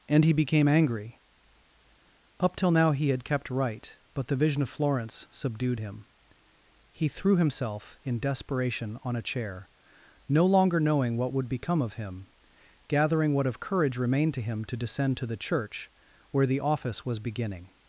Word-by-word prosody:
And 150 +1 +6
he 160 - +6
became 150 -1 +4
angry. 120 -8 +2 1.2
Up 180 0 +2
till 185 -2 +3
now 160 -1 +6
he 145 0 +1
had 130 -2 0
kept 140 -1 -2
right, 125 -4 -3 0.2
but 135 -4 -4
the 140 - 0
vision 145 +1 +2
of 135 - -1
Florence 140 -7 -2
subdued 125 -2 -3
him. 105 -1 -10 0.9
He 155 - -1
threw 195 +7 +2
himself, 125 -10 -1
in 120 -3 -3
desperation, 125 -3 -2
on 125 -1 -3
a 120 - -3
chair, 100 -7 -6 0.6
no 150 +5 +5
longer 190 -2 +5
knowing 140 -7 +2
what 125 +1 -1
would 135 -2 -2
become 155 +6 -1
of 115 -6 -4
him, 95 -3 -10 0.6
gathering 155 0 +3
what 140 -1 +2
of 125 -3 -2
courage 150 -10 0
remained 135 +5 +2
to 130 - -4
him 110 0 -4
to 120 - -6
descend 130 +3 -1
to 125 - -4
the 115 -1 -6
church, - - -4 0.4
where 135 -1 +4
the 135 +1 +1
Office 140 -7 -2
was 120 -3 -3
beginning. 105 -6 -6
130 Hz, 170 wpm, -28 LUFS, 115-150 Hz, 1.2 s, And